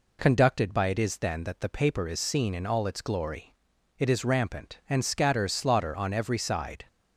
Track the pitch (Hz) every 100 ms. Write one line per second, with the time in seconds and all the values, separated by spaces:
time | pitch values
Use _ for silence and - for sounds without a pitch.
0 | _ _ 151 123 131 - 101 104 95 95
1 | 107 - 104 80 85 - - - 147 120
2 | 82 85 - 151 110 87 95 113 101 -
3 | - 98 78 76 - _ _ _ _ _
4 | 131 123 120 131 113 - - - _ 135
5 | 123 - 143 127 98 - 139 113 82 78
6 | 98 104 117 117 - 92 69 - - _
7 | _